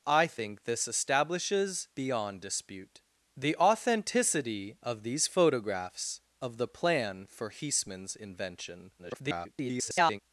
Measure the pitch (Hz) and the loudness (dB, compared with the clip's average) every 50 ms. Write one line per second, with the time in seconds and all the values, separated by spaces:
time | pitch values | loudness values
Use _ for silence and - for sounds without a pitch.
0 | _ 147 147 156 170 165 - - 110 104 104 101 _ - 117 - - 120 113 - | _ 6 6 6 6 4 0 -4 -6 -6 -6 -8 _ -4 -2 -2 -2 -2 0 -2
1 | - - 139 139 151 156 175 180 - - 202 196 196 196 185 - - _ _ - | 0 2 4 4 4 2 0 -4 -2 0 0 0 0 0 -2 -8 -8 _ _ -4
2 | 135 131 127 113 104 101 98 92 90 98 - - - - 98 95 92 _ _ - | -2 0 0 0 -2 -4 -6 -8 -8 -6 -6 -6 -6 -8 -14 -14 -14 _ _ -20
3 | _ _ _ _ _ _ _ 139 135 151 160 - 170 196 226 - - 247 233 220 | _ _ _ _ _ _ _ -2 0 0 4 6 6 6 6 4 2 2 2 2
4 | 208 - - 240 240 - - 160 131 117 107 101 98 101 - _ - 120 120 107 | 0 2 2 2 2 4 2 0 0 -2 -4 -4 -6 -8 -12 _ -6 -6 -6 -4
5 | 107 117 127 156 - - - 185 175 160 131 123 101 104 98 92 90 92 - - | -4 -4 0 0 0 2 4 6 6 6 6 4 -2 -2 -2 -2 -4 -6 -8 -8
6 | - - - - _ _ _ _ 139 123 117 117 123 113 - - - 170 170 143 | -8 -8 -8 -10 _ _ _ _ -10 -10 -2 -4 -4 -4 -2 0 2 2 4 2
7 | 117 101 95 95 98 - - - 117 104 - - 151 147 139 - - 104 95 92 | 0 -2 -6 -8 -12 -16 -10 -10 -10 -10 -8 -8 -4 -2 0 -2 -2 -2 -8 -10
8 | 95 95 - - 107 101 92 87 101 92 90 - - - 87 90 90 95 _ _ | -10 -12 -10 -12 -12 -14 -8 -8 -8 -8 -6 -10 -12 -12 -12 -14 -16 -20 _ _
9 | 90 87 - - 131 139 - 170 175 - _ - 135 123 127 123 - - - - | -12 -12 -10 -6 -4 -4 -2 -2 -4 -8 _ -6 -4 -4 -2 -4 -4 -2 2 4
10 | 170 165 208 196 _ _ | 4 4 4 0 _ _